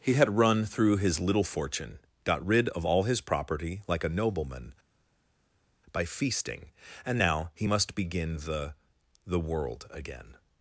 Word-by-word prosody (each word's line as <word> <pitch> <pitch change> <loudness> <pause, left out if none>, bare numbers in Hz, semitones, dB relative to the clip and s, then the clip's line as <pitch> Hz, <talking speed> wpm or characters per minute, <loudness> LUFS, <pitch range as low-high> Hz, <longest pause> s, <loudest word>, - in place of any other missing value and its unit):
He 130 - +3
had 125 -7 +5
run 110 -1 +5
through 105 0 +3
his 95 -5 +2
little 100 +3 +2
fortune, - - -5 0.2
got - - 0
rid 115 +5 +4
of 85 -1 -6
all 95 +2 +4
his 125 -2 +1
property, 90 +2 -3
like 85 -2 -1
a - - 0
nobleman, 80 - -3 1.2
by 85 - -1
feasting, 130 +4 -3 0.3
and 125 -1 -1
now 85 -5 +2
he 105 - -2
must 105 +1 +2
begin 85 -4 -3
the 75 -1 -5 0.5
the 90 -1 0
world 80 -1 -5
again. - - -13
95 Hz, 155 wpm, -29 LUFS, 80-110 Hz, 1.2 s, had